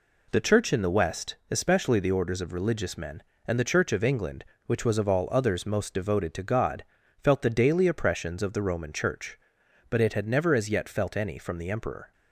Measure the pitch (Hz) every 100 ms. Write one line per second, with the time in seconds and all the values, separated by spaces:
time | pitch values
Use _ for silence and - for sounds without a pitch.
0 | _ _ _ - - 226 - 131 92 98
1 | 85 - - - _ - - 190 - 110
2 | 92 95 90 92 87 90 101 117 90 -
3 | 76 85 _ _ - 120 120 175 180 98
4 | 117 131 82 67 - _ - 120 120 110
5 | 101 92 90 131 127 87 - 104 - 98
6 | 90 104 85 - 92 123 90 - - _
7 | _ _ 143 135 120 110 123 170 185 165
8 | 98 85 85 87 101 107 98 85 76 -
9 | 104 - - - _ _ _ _ _ 117
10 | 110 107 104 127 170 131 104 104 - -
11 | 92 - 104 67 - 87 85 110 - 53
12 | - _ _